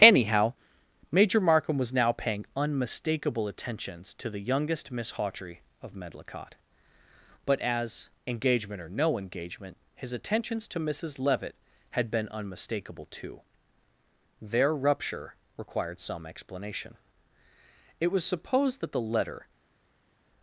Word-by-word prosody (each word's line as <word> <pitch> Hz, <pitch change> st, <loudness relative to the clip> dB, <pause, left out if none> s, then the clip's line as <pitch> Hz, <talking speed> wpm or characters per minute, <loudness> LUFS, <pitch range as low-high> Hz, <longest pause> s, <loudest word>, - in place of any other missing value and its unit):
Anyhow, 115 Hz, -, +11 dB, 0.6 s
Major 205 Hz, +6 st, +7 dB
Markham 160 Hz, -5 st, +5 dB
was 130 Hz, -2 st, +1 dB
now 120 Hz, -2 st, +5 dB
paying 105 Hz, -3 st, -3 dB
unmistakable 140 Hz, -3 st, 0 dB
attentions 95 Hz, -5 st, -6 dB
to 120 Hz, -, -5 dB
the 105 Hz, -2 st, -6 dB
youngest 140 Hz, +7 st, 0 dB
Miss 120 Hz, -2 st, -3 dB
Hawtrey 95 Hz, -4 st, -5 dB, 0.3 s
of -, -, -11 dB
Medlicott. -, -, -11 dB, 0.9 s
But 140 Hz, 0 st, +3 dB
as, 120 Hz, -2 st, -1 dB, 0.2 s
engagement 120 Hz, -5 st, +1 dB
or 80 Hz, -, -11 dB
no 150 Hz, -, +2 dB
engagement, 95 Hz, 0 st, -9 dB, 0.2 s
his 125 Hz, -3 st, -5 dB
attentions 225 Hz, -, 0 dB
to 170 Hz, -, -3 dB
Missus 150 Hz, -2 st, -1 dB
Levitt 135 Hz, -1 st, +1 dB, 0.4 s
had 120 Hz, -2 st, 0 dB
been 110 Hz, -2 st, -1 dB
unmistakable 105 Hz, -4 st, -5 dB
too, -, -, -9 dB, 1.0 s
their 120 Hz, +8 st, +3 dB
rupture 145 Hz, 0 st, 0 dB, 0.2 s
required -, -, -5 dB
some 85 Hz, -1 st, 0 dB
explanation. 95 Hz, +5 st, -8 dB, 1.0 s
It 170 Hz, +1 st, +2 dB
was 190 Hz, -4 st, +2 dB
supposed 255 Hz, -, +1 dB
that -, -, -4 dB
the -, -, 0 dB
letter 115 Hz, 0 st, -2 dB
125 Hz, 120 wpm, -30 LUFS, 105-155 Hz, 1.0 s, Anyhow